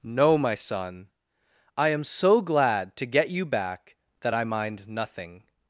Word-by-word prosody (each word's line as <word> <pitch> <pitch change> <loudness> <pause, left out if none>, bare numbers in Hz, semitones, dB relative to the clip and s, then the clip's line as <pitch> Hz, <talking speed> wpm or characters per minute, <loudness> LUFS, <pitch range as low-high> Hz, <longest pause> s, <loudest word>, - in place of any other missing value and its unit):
"No, 140 +7 +4
my 125 -7 0
son. 90 -1 -5 0.7
I 145 +2 +3
am 150 -1 -2
so 200 +9 +6
glad 145 - 0
to 130 - -3
get 145 +8 +1
you 185 +1 -3
back 90 - -5 0.3
that 120 -1 -1
I 115 0 0
mind 110 -2 -6
nothing." 100 -5 -9
115 Hz, 160 wpm, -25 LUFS, 100-150 Hz, 0.7 s, so